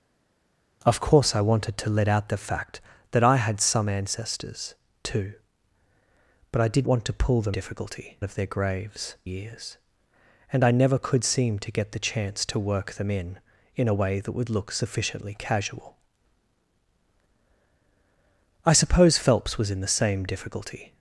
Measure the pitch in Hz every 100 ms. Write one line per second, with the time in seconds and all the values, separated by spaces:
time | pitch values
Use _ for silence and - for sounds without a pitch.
0 | _ _ _ _ _ _ _ _ - -
1 | - 151 123 107 104 110 107 101 110 107
2 | 104 104 104 101 - 78 - - - -
3 | _ 120 117 135 110 104 - 117 104 98
4 | 98 - 107 - - - - - _ _
5 | - 113 98 - _ _ _ _ _ _
6 | _ _ _ _ _ 117 113 135 131 123
7 | - - - 120 107 95 - - - -
8 | - - 101 - 98 101 98 95 104 -
9 | - - 92 92 107 117 - - _ _
10 | _ _ _ _ _ 135 123 123 131 -
11 | - 131 - - 123 104 - 110 101 110
12 | - 117 98 - - 117 101 98 - -
13 | 101 101 87 95 _ _ _ - 113 101
14 | 95 98 - - 117 107 - - 117 -
15 | 101 - 101 104 - 110 - - - _
16 | _ _ _ _ _ _ _ _ _ _
17 | _ _ _ _ _ _ _ _ _ _
18 | _ _ _ _ _ _ 165 156 156 -
19 | 175 - - 107 - - 101 98 95 -
20 | 110 95 95 95 - - - - - _